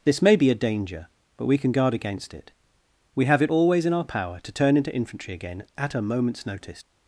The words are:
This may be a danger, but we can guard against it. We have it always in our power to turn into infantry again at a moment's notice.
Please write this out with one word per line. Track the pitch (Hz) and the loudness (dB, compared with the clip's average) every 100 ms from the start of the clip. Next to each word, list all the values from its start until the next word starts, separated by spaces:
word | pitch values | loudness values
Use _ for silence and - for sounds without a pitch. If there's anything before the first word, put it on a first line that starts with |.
This | - 139 | 2 4
may | 196 | 4
be | 208 135 | 6 4
a | |
danger, | 113 117 107 92 85 82 _ _ - | 2 -2 -4 -6 -10 -14 _ _ -8
but | |
we | 123 139 | -2 0
can | 131 | 2
guard | 127 131 | 2 0
against | 117 107 95 - | -2 -6 -8 -12
it. | 80 - _ _ _ _ _ _ | -18 -20 _ _ _ _ _ _
We | - | -2
have | 131 147 | 4 4
it | 151 | 4
always | 160 170 175 | 4 4 2
in | 165 | 2
our | 170 | -2
power | 165 110 90 90 | -2 -6 -6 -10
to | - | -14
turn | - 139 143 | 0 4 4
into | 135 | 2
infantry | 127 113 - - | -4 -6 -8 -12
again | 110 90 90 - - | -10 -10 -12 -14 -8
at | 139 | -6
a | 127 | -4
moment's | 104 120 123 117 107 | -2 -2 -2 -4 -10
notice. | 98 - 80 - _ | -10 -12 -18 -20 _